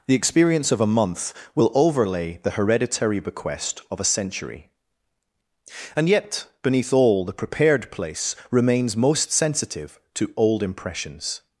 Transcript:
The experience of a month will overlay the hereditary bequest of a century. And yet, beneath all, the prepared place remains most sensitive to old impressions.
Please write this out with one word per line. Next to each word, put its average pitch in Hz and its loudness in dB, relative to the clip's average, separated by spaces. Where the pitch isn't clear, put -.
The 131 6
experience 165 2
of 117 2
a 110 4
month 104 0
will - 4
overlay 98 2
the 101 0
hereditary 110 0
bequest - -8
of 95 -8
a 98 -4
century. 95 -6
And 156 2
yet, - 0
beneath 131 0
all, 117 4
the 90 -8
prepared 143 0
place - -6
remains 123 2
most 135 0
sensitive 143 -4
to - -4
old 110 2
impressions. 87 -8